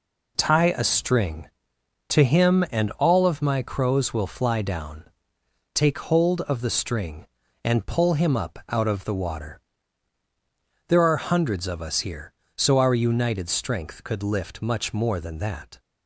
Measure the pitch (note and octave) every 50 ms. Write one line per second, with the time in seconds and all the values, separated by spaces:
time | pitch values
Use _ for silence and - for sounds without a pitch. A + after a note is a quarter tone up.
0 | _ _ _ _ _ _ _ - - - D#3 D#3+ E3+ F3 E3+ - A#2 - - -
1 | - - B2+ A#2 G2+ E2+ D#2 D2+ D#2 - _ _ _ _ _ _ _ _ _ _
2 | _ _ - D#3+ C#3+ A#2 C3+ F3 F3+ F3+ F#3 F#3 F3+ - - A2+ G#2+ G#2 - -
3 | C#3 E3 F3 F#3 F#3 F3+ D#3+ - D3 C#3+ C3+ C3+ B2 - - - C3 B2+ C3 C#3
4 | C3 - - A2+ G2+ - - - B2+ A#2+ A2+ A2 G#2 F#2+ F2+ D#2+ D#2 D2+ D2 D#2
5 | - - _ _ _ _ _ _ _ _ _ _ _ _ _ - D3+ D3 C#3+ -
6 | - - D#3+ E3 E3+ F3 F3+ E3+ - - C3+ A#2+ B2 A#2 - - - - B2 A2+
7 | F#2+ D#2+ D2+ D#2 - _ _ _ _ _ _ _ - A#2 A#2 A#2 - - - -
8 | F3 F3 E3 C#3+ F3 D#3+ C3+ A2+ F2 - _ - - - A#2+ A#2 A2 A2 G#2 G2
9 | - - G#2 F#2+ F#2 E2+ D#2+ D#2 D#2 D#2+ E2 - _ _ _ _ _ _ _ _
10 | _ _ _ _ _ _ _ _ _ _ _ _ _ _ _ _ _ _ E3+ F3
11 | E3+ E3 D#3 C#3+ - - F3 F3 E3+ C3 G#2 F2 E2+ F2+ F2 D#2+ E2 D#2+ - -
12 | - G2 D#2+ D2+ D#2 - _ _ _ _ _ - - - C#3 C3 C3 C3 B2+ A#2
13 | A#2 A#2 A#2 A#2+ A#2+ A#2+ A2+ F#2+ F2 F2 - - - - B2 F#2 D#2 - - -
14 | - - A2+ G2+ G2+ G2+ G#2+ G2 F2+ - - - A2 A2 A#2+ G#2+ - - - G#2
15 | A2+ A#2 G2+ F2 E2 E2 E2 D#2+ G2 G#2+ F#2 D2+ - _ - - _ _ _ _
16 | _